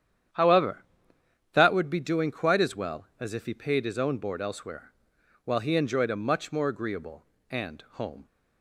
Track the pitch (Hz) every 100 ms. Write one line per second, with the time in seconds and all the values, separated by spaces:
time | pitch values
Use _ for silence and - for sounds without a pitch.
0 | _ _ _ - 170 180 127 - _ _
1 | _ _ _ _ _ - 170 190 156 170
2 | 131 165 156 - 165 196 165 101 90 78
3 | - _ 120 110 - 110 143 139 117 104
4 | 135 123 101 87 101 - 98 78 - _
5 | _ _ _ _ - 120 120 165 139 135
6 | 120 104 110 156 - 151 143 110 113 95
7 | 80 76 _ _ _ 127 95 76 - -
8 | 104 69 71 _ _ _